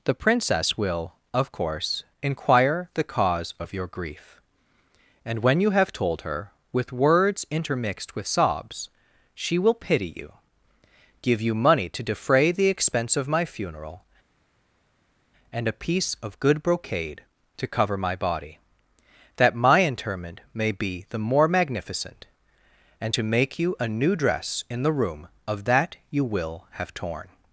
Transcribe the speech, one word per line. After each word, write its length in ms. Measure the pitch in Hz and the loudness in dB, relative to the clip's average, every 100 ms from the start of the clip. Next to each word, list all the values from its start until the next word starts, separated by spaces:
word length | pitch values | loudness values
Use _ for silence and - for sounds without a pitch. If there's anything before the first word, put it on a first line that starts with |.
The 100 | - | -2
princess 600 | 131 214 240 - 82 82 | 0 2 2 0 0 0
will 400 | - 98 85 85 _ _ | 0 -2 -2 -6 _ _
of 200 | 123 135 | -2 -2
course 520 | - 82 78 - - - _ | -4 -4 -4 -6 -8 -10 _
inquire 680 | 143 135 - 127 131 170 180 | -6 -4 4 4 4 0 -4
the 80 | - | -6
cause 500 | - - 95 87 85 - | -4 0 0 0 -4 -10
of 140 | 85 | -8
your 140 | 95 90 | -6 -6
grief; 540 | - 82 73 - - _ _ _ _ _ _ _ _ | -6 -8 -10 -20 -20 _ _ _ _ _ _ _ _
and 200 | 113 113 | -6 2
when 180 | 117 151 | 4 4
you 80 | 208 | 4
have 220 | 196 190 | 2 0
told 320 | - 90 80 | 0 -2 -2
her, 300 | 82 76 101 _ _ | -4 -6 -8 _ _
with 220 | 123 123 | -4 -4
words 520 | 123 143 170 196 196 - | 0 4 4 2 -2 -6
intermixed 640 | 156 160 131 110 92 - | -6 -2 -4 -4 -6 -8
with 120 | - - | -8 -4
sobs, 600 | - 143 78 110 - - _ _ _ _ | 2 2 0 -8 -14 -16 _ _ _ _
she 240 | - - 175 | -10 -2 2
will 160 | 202 | 2
pity 380 | 226 - 143 90 | 2 0 0 0
you, 200 | - - - _ _ _ _ _ _ _ _ | -8 -14 -18 _ _ _ _ _ _ _ _
give 200 | 127 113 | 0 2
you 120 | 113 | 2
money 360 | 110 135 156 87 | 4 4 4 0
to 160 | - | -6
defray 480 | 113 104 - 131 160 | -4 -4 2 4 4
the 160 | 180 190 | 2 0
expense 480 | 190 - 120 117 147 | 2 0 0 0 -2
of 100 | 135 | 0
my 180 | 156 | -2
funeral, 600 | 170 - 92 78 78 95 _ _ _ _ _ _ _ _ _ _ _ _ _ _ _ | -2 -6 -8 -8 -12 -12 _ _ _ _ _ _ _ _ _ _ _ _ _ _ _
and 160 | 117 113 | -4 -4
a 160 | - | -4
piece 320 | - 180 - - | -2 -2 -2 -6
of 160 | 107 - | -10 0
good 240 | 139 151 | 2 2
brocade 640 | 175 175 - 92 80 73 _ _ _ - | 2 -2 -2 -6 -6 -10 _ _ _ -10
to 100 | 127 | -6
cover 300 | - 101 98 | 0 0 0
my 180 | 92 | -2
body, 460 | 92 92 82 76 - _ _ _ _ _ _ _ | -2 -2 -2 -6 -18 _ _ _ _ _ _ _
that 200 | - 123 | 4 4
my 280 | 113 127 160 | 6 6 6
interment 560 | 170 117 - 92 87 87 _ | 4 -2 -6 -6 -8 -12 _
may 180 | 110 110 | -2 -2
be 360 | 98 101 90 - | 0 -4 -6 -8
the 100 | 107 | -6
more 300 | 107 135 156 | 0 4 4
magnificent, 760 | 180 156 113 - 98 - - - _ _ _ _ _ _ _ | 4 0 -4 -6 -8 -10 -14 -20 _ _ _ _ _ _ _
and 120 | 113 | -4
to 100 | 113 | -2
make 340 | 110 113 135 - | 2 2 2 0
you 180 | 170 - | -2 -2
a 100 | 113 | -4
new 260 | 110 147 | 0 0
dress 480 | 190 131 76 - - - | 2 0 0 -4 -8 -6
in 140 | 120 | -2
the 100 | 143 | 0
room 340 | 151 101 76 82 _ - | 0 -2 -4 -16 _ -6
of 180 | 104 | -4
that 320 | 101 127 165 - _ | 2 2 2 -8 _
you 120 | 143 | -2
will 440 | 127 101 80 82 _ | 0 0 -2 -8 _
have 200 | - 90 | -10 -8
torn. 360 | - 87 80 90 _ _ | -6 -8 -8 -12 _ _